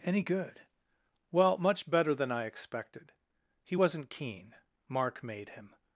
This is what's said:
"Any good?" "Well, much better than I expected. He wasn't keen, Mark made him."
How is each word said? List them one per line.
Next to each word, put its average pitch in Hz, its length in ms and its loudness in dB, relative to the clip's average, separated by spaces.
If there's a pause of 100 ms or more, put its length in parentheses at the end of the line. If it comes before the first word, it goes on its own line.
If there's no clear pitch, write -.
"Any 190 180 2
good?" 175 420 -2 (680)
"Well, 185 260 6
much 180 320 0
better 156 240 4
than 131 180 0
I 117 140 -2
expected. - 680 -10 (520)
He 180 120 -4
wasn't 165 360 2
keen, 107 460 -10 (320)
Mark 127 360 -2
made 107 280 -10
him." 104 240 -18 (200)